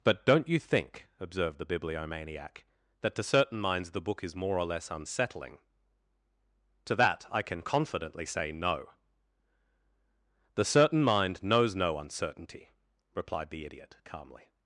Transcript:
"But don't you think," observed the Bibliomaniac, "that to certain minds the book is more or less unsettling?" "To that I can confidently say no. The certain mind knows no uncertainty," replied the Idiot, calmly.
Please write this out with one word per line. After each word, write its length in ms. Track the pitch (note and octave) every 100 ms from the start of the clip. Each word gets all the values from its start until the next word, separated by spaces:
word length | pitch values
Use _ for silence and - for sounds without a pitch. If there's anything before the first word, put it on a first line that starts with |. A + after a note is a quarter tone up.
"But 220 | - G#2
don't 220 | - D#3+ D3+
you 100 | E3
think," 500 | - B2 C2 - - _
observed 400 | F2+ F#2 E2+ D2+
the 60 |
Bibliomaniac, 1000 | D#2+ E2+ D#2+ D#2+ D#2 D#2+ D#2+ D2+ D2+ - _ _ _ _
"that 120 | -
to 80 | -
certain 380 | - C#3 C#3 A2
minds 300 | G2 F2+ F2
the 100 | F#2
book 220 | E2+ G#2
is 120 | F2+
more 220 | F2 F#2+ F#2
or 80 |
less 240 | F2 E2+ -
unsettling?" 720 | D#2 D2+ - B2 E2+ B1+ C#2 _ _ _ _ _ _ _ _ _ _ _ _
"To 100 | -
that 320 | A2 A#2+ - -
I 140 | A2
can 180 | - E2+
confidently 640 | - C#3+ D#3 F2 D#2+ E2
say 260 | E2 F#2 D#2
no. 380 | D#2 F2+ D2+ - _ _ _ _ _ _ _ _ _ _ _ _ _ _ _ _
The 100 | -
certain 380 | G#2 D3 D3+ D#3
mind 400 | C3+ G#2 F#2+ F#2
knows 320 | F#2+ A#2 A#2
no 240 | F#2+ F2 D2+
uncertainty," 720 | D2 - D#2+ D2 E2 - - _ _ _ _
replied 380 | - - E2+ D#2
the 140 | D#2+
Idiot, 320 | D2 C2 - -
calmly. 460 | - D#2 C2+ B1 _ _